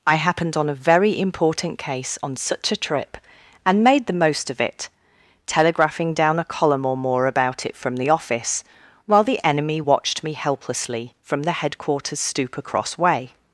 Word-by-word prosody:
I 155 - +7
happened 165 0 0
on 150 -1 +1
a - - -1
very 170 +9 +4
important 175 -3 -1
case 130 -2 -5
on 135 -2 -5
such - - -2
a - - 0
trip, - - -4 0.5
and 200 +4 +5
made 260 0 +6
the 190 - -3
most 160 -4 +1
of - - -4
it, - - -3 0.6
telegraphing 165 0 +2
down 155 +1 +3
a 165 - -3
column 140 -6 +1
or 130 0 0
more 130 0 0
about 130 -1 0
it - - -6
from 125 -1 -5
the 130 +4 -1
office, 120 -7 0 0.4
while 210 0 +6
the 265 - -1
enemy 155 +1 +1
watched 140 -3 +1
me 155 -1 -6
helplessly 125 -4 -4
from 145 -1 -3
the 175 - 0
Headquarters' 145 -1 -3
stoop 135 -3 -2
across 110 -6 -4
way. 155 -8 +1
155 Hz, 175 wpm, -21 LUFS, 130-165 Hz, 0.6 s, I